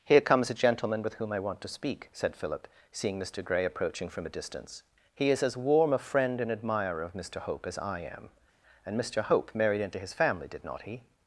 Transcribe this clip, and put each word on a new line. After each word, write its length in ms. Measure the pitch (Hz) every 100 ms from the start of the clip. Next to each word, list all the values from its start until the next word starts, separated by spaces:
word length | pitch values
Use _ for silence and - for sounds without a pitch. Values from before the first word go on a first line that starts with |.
"Here 180 | - 147
comes 280 | - 131 120
a 60 |
gentleman 480 | 117 123 113 107 110
with 120 | 110
whom 160 | - 110
I 80 | 104
want 220 | 98 92
to 60 | -
speak," 420 | - 147 101 -
said 240 | - 90
Philip, 320 | - 76 73 - _ _
seeing 280 | - 107 95
Mister 240 | 92 -
Grey 220 | 90 90
approaching 440 | 92 - 87 - 87
from 160 | -
a 80 | 80
distance. 480 | 76 - - - - _ _ _
"He 160 | - 139
is 140 | 135
as 120 | 131
warm 380 | 123 131 151 160
a 60 | 131
friend 420 | - 139 127 123
and 100 | 117
admirer 520 | 107 113 110 95 82
of 100 | 85
Mister 260 | 95 87 -
Hope 280 | - 71 92
as 100 | -
I 220 | 98 90
am; 300 | 85 - - _ _ _ _ _
and" 120 | - 110
"Mister 260 | 120 -
Hope 340 | 104 156 -
married 260 | 110 110 104
into 160 | 98 95
his 160 | 98
family, 340 | - 156 92 67
did 160 | 78
not 200 | 80 64
he?" 180 | - 123 _ _